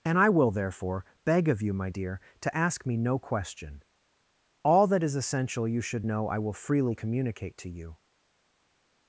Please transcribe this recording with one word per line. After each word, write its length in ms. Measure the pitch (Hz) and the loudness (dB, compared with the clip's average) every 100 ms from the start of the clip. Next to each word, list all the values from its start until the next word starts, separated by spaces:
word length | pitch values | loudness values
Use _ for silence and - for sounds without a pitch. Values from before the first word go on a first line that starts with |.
And 140 | 160 175 | 2 4
I 120 | 208 | 6
will, 220 | 170 123 | 6 4
therefore, 540 | 101 95 - 92 95 - _ | 4 -2 -2 -4 -4 -6 _
beg 220 | - 175 160 | 2 4 4
of 140 | 107 | 2
you, 120 | 104 | 0
my 160 | 98 95 | -2 -4
dear, 340 | 95 92 95 - _ | -4 -6 -6 -12 _
to 140 | - | -4
ask 300 | 156 170 - | 0 -2 -2
me 120 | 127 117 | -4 0
no 220 | 117 131 | 0 -2
question. 640 | - 110 92 - 78 71 _ _ _ _ _ _ _ _ | -2 -4 -4 -12 -14 -14 _ _ _ _ _ _ _ _
All 240 | 147 180 202 | 4 4 4
that 160 | 190 | 2
is 120 | 160 | 0
essential 520 | 139 120 139 127 - 113 | -2 -2 -2 -2 -2 -2
you 140 | 117 | -2
should 240 | 110 120 | -4 -4
know 240 | 107 107 107 | -2 -2 -2
I 100 | 107 | -2
will 160 | 107 | -4
freely 420 | 95 - 147 127 | -6 -2 0 0
communicate 640 | 110 110 120 127 - 95 - | -2 -4 -2 -4 -6 -10 -10
to 100 | 92 | -12
you. 280 | 87 82 80 _ _ _ _ _ _ _ _ _ _ | -12 -14 -16 _ _ _ _ _ _ _ _ _ _